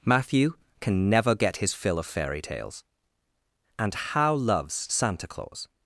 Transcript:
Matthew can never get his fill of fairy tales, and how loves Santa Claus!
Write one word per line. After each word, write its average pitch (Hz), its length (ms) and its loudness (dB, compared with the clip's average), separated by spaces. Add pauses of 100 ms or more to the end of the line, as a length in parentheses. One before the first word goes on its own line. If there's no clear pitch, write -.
Matthew 135 500 2 (260)
can 95 320 2
never 113 240 4
get 98 220 0
his - 180 -2
fill 87 240 0
of 82 80 -6
fairy 73 340 -4
tales, 53 420 -10 (920)
and 104 160 -2
how 151 400 0
loves 104 560 0
Santa 98 380 0
Claus! - 400 -12 (180)